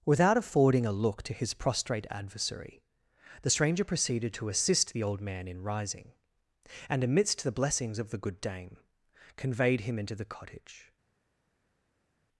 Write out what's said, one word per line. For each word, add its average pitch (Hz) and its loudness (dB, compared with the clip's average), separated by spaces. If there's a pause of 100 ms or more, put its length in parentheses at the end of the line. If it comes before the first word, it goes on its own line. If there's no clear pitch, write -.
Without 175 6
affording 135 6
a 110 0
look 101 0
to - -8
his 117 -4
prostrate - -2
adversary, - -8 (580)
the 135 0
stranger 160 4
proceeded 120 -2
to 110 -6
assist - 2
the 117 -2
old 101 -2
man 95 -6
in 90 -10
rising, 104 -6 (760)
and 135 2
amidst 143 2
the 135 2
blessings 123 -2
of 110 -4
the 113 -6
good 95 -6
dame, 92 -8 (640)
conveyed 127 2
him 113 -4
into 104 -4
the 104 -6
cottage. - -16 (1500)